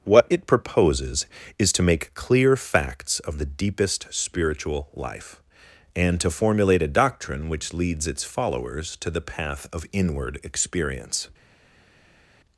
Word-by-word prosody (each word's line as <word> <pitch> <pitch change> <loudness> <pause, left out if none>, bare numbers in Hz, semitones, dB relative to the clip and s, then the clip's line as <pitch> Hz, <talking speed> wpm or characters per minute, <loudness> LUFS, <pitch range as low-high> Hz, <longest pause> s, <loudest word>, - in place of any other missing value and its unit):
What - - +8
it - - +1
proposes 65 +1 +2 0.3
is 95 -5 +5
to - - +3
make 85 -3 +2
clear 130 +2 +5
facts 95 - 0
of 75 - -8
the 75 - -3
deepest 95 +7 -1
spiritual 75 -3 -2
life - - -11 0.5
and 90 0 +2
to 90 - +2
formulate 100 -2 +3
a - - +2
doctrine 70 +1 +1
which 80 -2 -5
leads 85 -2 -2
its - - -3
followers 70 +7 -4
to 85 - -6
the 85 +1 -3
path 75 -3 -7
of - - -8
inward 85 -9 -2
experience. 70 -8 -2
80 Hz, 135 wpm, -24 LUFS, 75-90 Hz, 0.5 s, What